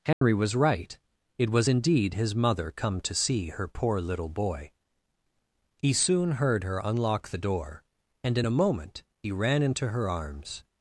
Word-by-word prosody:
Henry 135 -7 +4
was 105 +2 +1
right: 150 +3 +2 0.4
it 120 -3 +1
was 120 +2 +4
indeed 125 - +3
his 110 +1 -1
mother 110 -9 +1
come 95 -3 -3
to - - -3
see 105 -11 +1
her 100 +1 -6
poor 110 -2 -1
little 85 -2 -5
boy. 80 -5 -5 1.1
He 140 -1 +2
soon 180 +1 +4
heard 130 -8 +1
her 95 0 -3
unlock 110 0 -1
the 95 - -6
door, 90 -2 -5 0.4
and 125 -1 0
in 120 - +2
a 115 - 0
moment 130 - 0 0.2
he 105 - -5
ran 120 +10 +2
into 130 -1 0
her 115 -2 -2
arms. 75 -5 -7
110 Hz, 170 wpm, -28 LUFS, 95-125 Hz, 1.1 s, Henry